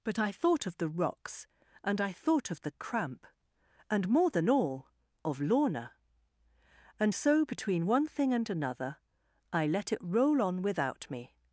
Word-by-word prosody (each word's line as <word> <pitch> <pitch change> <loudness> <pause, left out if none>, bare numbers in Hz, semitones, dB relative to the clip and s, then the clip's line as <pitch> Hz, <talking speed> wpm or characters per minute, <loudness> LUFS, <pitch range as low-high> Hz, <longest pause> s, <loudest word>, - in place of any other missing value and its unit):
But 220 -1 -3
I 215 -2 +2
thought 340 - +2
of 180 -2 -6
the 165 - -2
rocks, 175 +3 -4 0.4
and 200 0 0
I 200 -1 0
thought 305 - +1
of - - -6
the - - -6
cramp, - - -5 0.6
and 205 -3 +1
more 325 - +5
than 170 - +1
all, 135 - +2 0.3
of 150 -4 -3
Lorna; 145 - +1 1.1
and 215 -1 +3
so, 295 +9 +4
between 195 - -2
one 260 +7 +4
thing 280 -4 0
and 230 -2 0
another, 130 - -4 0.5
I 165 -3 +1
let 195 +9 -1
it 220 - 0
roll 250 +10 +3
on 185 -2 0
without 160 -10 -2
me. 120 - -11
200 Hz, 165 wpm, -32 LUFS, 160-260 Hz, 1.1 s, more